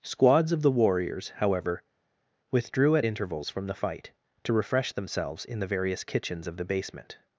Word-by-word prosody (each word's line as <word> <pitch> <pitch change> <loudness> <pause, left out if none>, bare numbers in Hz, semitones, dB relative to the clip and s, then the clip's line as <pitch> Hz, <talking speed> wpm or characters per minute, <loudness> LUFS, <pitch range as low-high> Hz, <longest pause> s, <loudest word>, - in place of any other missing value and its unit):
Squads 155 +6 +5
of 160 -3 +1
the 145 - +7
warriors, 95 -6 +1
however, 90 -3 0 0.7
withdrew 130 +4 +3
at 155 -7 +4
intervals 105 -9 -3
from 95 0 -6
the 95 - -3
fight, - - -5 0.3
to - - -1
refresh 115 +4 +1
themselves 100 -2 -5
in 115 -3 -7
the 95 - -2
various 95 -1 -1
kitchens 85 0 -4
of 85 +1 -8
the 90 - -3
basement. 95 +1 -5
100 Hz, 170 wpm, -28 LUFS, 95-125 Hz, 0.7 s, the